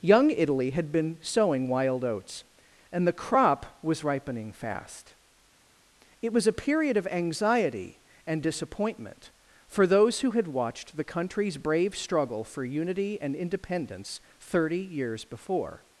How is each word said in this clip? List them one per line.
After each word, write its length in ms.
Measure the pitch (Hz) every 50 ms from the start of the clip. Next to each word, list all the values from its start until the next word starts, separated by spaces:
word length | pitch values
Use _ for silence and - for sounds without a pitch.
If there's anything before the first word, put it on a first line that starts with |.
| -
Young 280 | 170 202 233 277 311
Italy 400 | - - 165 147 139 135 127 131
had 200 | 131 170 165 147
been 280 | 151 165 156 160 165 165
sowing 480 | - - - 226 214 185 147 127 131 127
wild 340 | 127 127 135 131 131 127 127
oats, 400 | 123 110 95 - - - - - _ _ _ _ _ _ _ _ _
and 160 | - 175 180
the 60 | 175 170
crop 640 | - - - 254 269 262 180 139 - - - - - -
was 200 | 156 160 - 151
ripening 480 | 147 143 139 - 147 123 117 107 110
fast. 640 | - - - 113 98 - - - - - - - - _ _ _ _ _ _ _ _ _ _ _ _ _ _ _ _ _ - _ _ _
It 100 | - 226
was 160 | 214 240 190
a 160 | 220 214 - -
period 320 | 277 294 320 311 285 240
of 100 | 208 175
anxiety 920 | 190 175 180 170 170 156 - 214 214 240 240 202 143 117 101 90 85 - _ _ _ _ _ _
and 160 | 160 160 160
disappointment 920 | 139 160 151 - 165 156 - - 208 226 202 - 113 98 - - - - _ _ _ _ _ _ _
for 180 | _ - 208 196
those 360 | 175 190 202 214 240 233 -
who 100 | - 254
had 160 | 214 233 208
watched 480 | 165 135 131 120 113 - - - - -
the 80 | 151 151
country's 540 | - - 175 175 180 - 208 208 202 151
brave 400 | 139 - 156 156 165 180 202 190
struggle 480 | - - - 180 156 143 120 117 107 110
for 180 | - - 147 131
unity 560 | 123 135 151 165 180 185 190 196 202 214 -
and 160 | 147 139 139
independence 840 | 156 180 175 190 185 - - 180 180 147 - 98 92 98 - - - - _ _ _
thirty 400 | - - - 175 160 156 165 180
years 460 | 190 190 170 143 127 117 110 110 -
before. 580 | _ 123 - - - 190 165 107 73 - - _ _ _ _